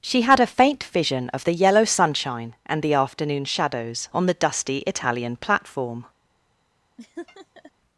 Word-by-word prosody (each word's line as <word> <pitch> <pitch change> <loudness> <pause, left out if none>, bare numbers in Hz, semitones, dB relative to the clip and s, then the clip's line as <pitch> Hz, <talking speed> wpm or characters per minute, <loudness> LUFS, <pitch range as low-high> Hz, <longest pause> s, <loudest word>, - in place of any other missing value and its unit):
she 250 -2 +1
had 270 +2 +7
a 240 - +5
faint 260 +4 +3
vision 135 -7 -2
of 130 - -8
the 170 - 0
yellow 195 +4 +5
sunshine 135 - 0
and 155 -1 -3
the 150 -1 0
afternoon 140 +1 -1
shadows 120 -4 -4
on 175 +1 0
the 180 - +2
dusty 140 -4 -2
Italian 120 -8 -3
platform. 125 - -4
145 Hz, 135 wpm, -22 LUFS, 125-190 Hz, -, had